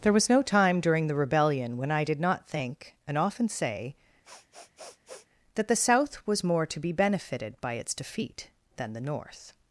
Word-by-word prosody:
There 210 -1 +5
was 215 +1 +5
no 255 +2 +7
time 195 -7 +4
during 160 -2 +2
the 150 - -2
rebellion 145 -4 +1
when 135 +4 -3
I 150 0 +2
did 155 0 -2
not 180 +3 0
think, 135 -3 -7
and 145 0 -3
often 205 +9 +1
say, 220 - -5 1.6
that 220 -1 -1
the 235 - +4
South 250 +6 +4
was 205 -2 0
more 170 -2 +2
to 155 - -7
be 170 +2 -4
benefited 155 - -1
by 125 -2 -5
its 115 - -4
defeat - - -9 0.3
than 120 -4 -7
the 115 - -10
North. 145 +2 -9
160 Hz, 180 wpm, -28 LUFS, 145-205 Hz, 1.6 s, no